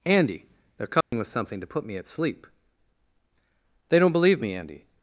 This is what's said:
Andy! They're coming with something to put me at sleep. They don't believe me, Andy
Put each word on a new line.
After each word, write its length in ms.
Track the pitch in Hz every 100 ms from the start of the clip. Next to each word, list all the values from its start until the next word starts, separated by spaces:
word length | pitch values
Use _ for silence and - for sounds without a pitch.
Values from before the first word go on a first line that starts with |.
Andy! 400 | 170 196 139 87 _ _ _ _
They're 100 | 110
coming 300 | - - 120
with 100 | 104
something 320 | 120 104 98
to 60 | -
put 180 | 156
me 100 | 113 95
at 100 | -
sleep. 400 | - 160 - - _ _ _ _ _ _ _ _ _ _ _ _ _ _
They 100 | 170
don't 140 | 180
believe 280 | 170 180 180
me, 140 | 107
Andy 300 | 92 78 73 _ _